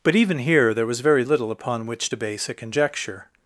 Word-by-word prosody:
But - - +4
even 205 -8 +3
here 125 -5 +4
there 115 0 -1
was 120 +1 -3
very 145 -2 +4
little 120 -4 0
upon 115 0 -6
which 115 0 -4
to - - -5
base 105 -2 -5
a - - -5
conjecture. 145 +5 -3
120 Hz, 225 wpm, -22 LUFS, 115-150 Hz, -, But